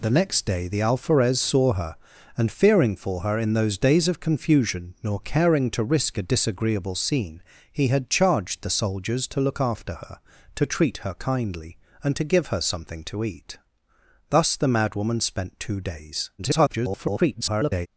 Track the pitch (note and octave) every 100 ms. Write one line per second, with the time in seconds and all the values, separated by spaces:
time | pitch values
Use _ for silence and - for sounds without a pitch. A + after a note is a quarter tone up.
0 | A2 C3+ F#3+ - - F2+ F2+ G2+ A2 B2+
1 | - D3+ B2 C3 - C3+ C3 G2 D#2+ -
2 | - - - - A2+ - G3+ G#3 B2 F#2
3 | G2+ F#2 G#2 G#2+ A2 A2+ A2 G2+ C3+ D#3+
4 | D#3+ E3+ D#3+ D3+ - D3+ A2+ F#2 F2+ -
5 | A2 G2+ - D3 E3+ D#3 B2+ - A2+ D3+
6 | - - F2+ B2 - F#2 A2+ G#2+ F#2+ F#2
7 | - D3 F#2 D#2 - - _ - C3 C#3
8 | B2+ - F#3+ C3+ F2 - F2+ - G#2 F#2+
9 | F#2 B2 - - C#3 C3+ B2+ A2 - E2
10 | - - _ - - - C3+ - D3+ -
11 | G2 - - C3 A2 E2+ D#2+ - _ -
12 | C#3+ C#3 D3+ F3+ D#3 F#2 - E2 D#2+ E2
13 | D#2+ G2+ A2 D#2+ - - _ _ _ _
14 | _ _ _ D3+ E3 - C#3+ A#2 G#2+ G#2
15 | G#2+ A#2 - - F#2 _ - G2 F#2 E2
16 | D#2 - - - - D#3 D#3 - B2 G3
17 | - G3+ E3+ A2 - G#2+ D3 F#2 F2